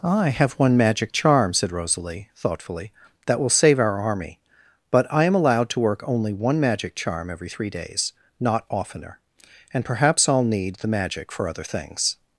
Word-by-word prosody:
"I 190 0 +2
have 135 +1 +1
one 130 -3 +4
magic 110 -1 +2
charm," 135 - +4
said 100 0 +1
Rosalie, 85 +2 -4
thoughtfully, - - -7 0.4
"that - - +1
will 125 - -1
save 150 +1 +7
our 105 -5 +1
army; 100 -7 -5 0.5
but 125 0 +4
I 155 +1 +4
am 185 +3 +3
allowed 120 -10 +3
to 125 - -3
work 110 -3 0
only 115 -5 -2
one 125 +10 -1
magic 125 -7 -1
charm 85 +2 -6
every 90 0 -11
three 105 +1 -7
days 85 -3 -4 0.3
not - - 0
oftener - - -8 0.5
and 130 -3 -2
perhaps 145 +5 +4
I'll 130 -3 +3
need 95 -4 -2
the 110 - -8
magic 100 -5 -4
for - - -4
other - - -10
things." - - -2
115 Hz, 180 wpm, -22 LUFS, 100-135 Hz, 0.5 s, save